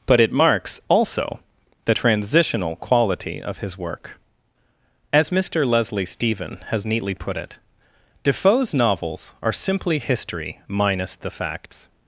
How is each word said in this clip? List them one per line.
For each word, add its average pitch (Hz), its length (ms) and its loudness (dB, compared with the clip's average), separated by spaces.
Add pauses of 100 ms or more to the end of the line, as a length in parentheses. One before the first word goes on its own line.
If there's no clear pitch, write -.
But 120 160 6
it 113 100 4
marks, 135 580 0
also, - 500 0 (460)
the 113 100 2
transitional 107 840 2
quality 98 680 0
of - 160 -8
his 92 180 -8
work. 87 440 -10 (920)
As 151 200 4
Mister 180 320 0
Leslie 117 420 2
Stephen 95 640 -4
has 107 180 -2
neatly 110 300 -2
put 90 220 -6
it, - 220 -10 (640)
"Defoe's 214 520 2
novels 98 680 0
are - 120 0
simply 185 440 -2
history 82 680 -4
minus 98 480 0
the - 160 -6
facts." - 600 -10 (180)